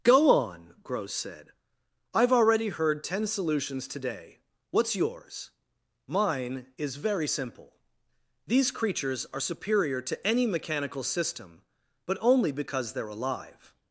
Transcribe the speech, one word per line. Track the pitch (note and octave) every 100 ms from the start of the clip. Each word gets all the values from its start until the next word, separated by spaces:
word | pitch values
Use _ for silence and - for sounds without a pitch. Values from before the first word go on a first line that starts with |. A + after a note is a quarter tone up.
"Go | - C4+ D#4
on," | E3+ A2 F2 E2+ -
Gross | - B2 G2
said. | - G#2 D#2+ D2+ _ _ _ _ _ _
"I've | G3 A#3+
already | B3 A3 A3 A3+
heard | D#3+ D#3+ D3+
ten | - F#3+ G#3+
solutions | - E3 D3+ - C3+ -
today. | C#3+ B2+ G2+ E2 - _ _ _
What's | G3 A#3
yours?" | G3 D3 E2+ - - - _ _ _ _ _ -
"Mine | F3 G3+ C#3 B2 C3 B2 -
is | D3
very | B2+ G3+ G3 D3+
simple. | - B2+ - C#2+ _ _ _ _ _ _ _ -
These | B3+ B3+
creatures | - A3 - C3+ C3 -
are | C#3
superior | - E3 - G#3+ D#3 C3
to | B2+ D#3+ G3+
any | A#3+
mechanical | B3 E3+ - D3+ C#3 C#3
system, | A#2+ F3 E3 - F#2 E2 _ _ _ _
but | - F#3
only | A3+ C4 F3+
because | C#3 C#3+ C3+ A#2
they're | B2+ G#2+
alive. | G#2+ C3 A#2 D#2+ - - _ _